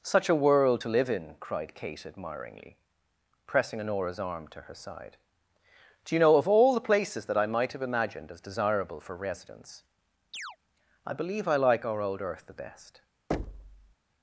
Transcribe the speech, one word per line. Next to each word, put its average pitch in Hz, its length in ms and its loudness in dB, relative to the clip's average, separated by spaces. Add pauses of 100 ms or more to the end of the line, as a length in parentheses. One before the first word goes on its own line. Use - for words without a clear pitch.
"Such - 260 2
a 175 60 6
world 139 460 4
to 120 100 -8
live 123 200 2
in," 82 320 -4
cried 80 340 -8
Kate 78 300 -12
admiringly, 76 720 -12 (720)
pressing 120 340 0
Honora's 98 380 -4
arm 85 300 -6
to 80 140 -18
her 82 120 -18
side. 69 420 -16 (880)
"Do - 100 -4
you 165 60 4
know, 156 160 10
of 143 100 4
all 226 260 6
the 233 140 -2
places 202 380 2
that 104 120 0
I 104 100 2
might 117 260 -2
have 135 100 -8
imagined 110 480 -4
as 85 80 -14
desirable 98 600 -2
for 90 160 -12
residence, - 680 -10 (1200)
I 127 60 -6
believe 180 340 -6
I 156 80 0
like 127 320 2
our 107 160 -4
old 98 220 -4
earth 87 240 -8
the 110 80 -20
best!" - 460 -18 (1200)